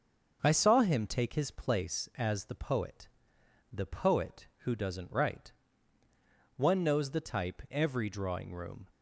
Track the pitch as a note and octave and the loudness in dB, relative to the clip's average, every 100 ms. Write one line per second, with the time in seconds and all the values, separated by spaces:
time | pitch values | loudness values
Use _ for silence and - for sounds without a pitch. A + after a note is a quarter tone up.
0 | _ _ _ _ D3 D#3 G#3 B3 G#3+ C3 | _ _ _ _ 2 6 6 6 6 2
1 | G#2+ - A#2+ - C#3+ - - G#2 F2 - | 2 0 0 0 -4 -6 0 0 0 -6
2 | - - A2 G#2 - - - B2+ - - | -8 -4 -2 -2 -4 -10 -2 -2 -2 -10
3 | - _ _ _ _ _ _ F#2+ F#2+ - | -20 _ _ _ _ _ _ -6 -6 0
4 | F#3+ D3 E2 - - _ - A2+ G2 F2+ | 2 2 0 -10 -20 _ -4 -2 -4 -6
5 | F2+ A2 C#3 - - _ _ _ _ _ | -4 -2 -2 -4 -18 _ _ _ _ _
6 | _ _ _ _ _ - C#3+ F#3 E3 D3 | _ _ _ _ _ 0 2 4 2 2
7 | C#3 D#3 - G#2+ F2+ - - C#3+ D#3 B2+ | 0 -4 -4 -4 -4 -6 -8 -2 0 0
8 | G#2+ F#2 F#2+ F2+ F#2+ F2 F2+ G2+ F#2+ _ | -2 -2 -4 -4 -6 -8 -10 -12 -16 _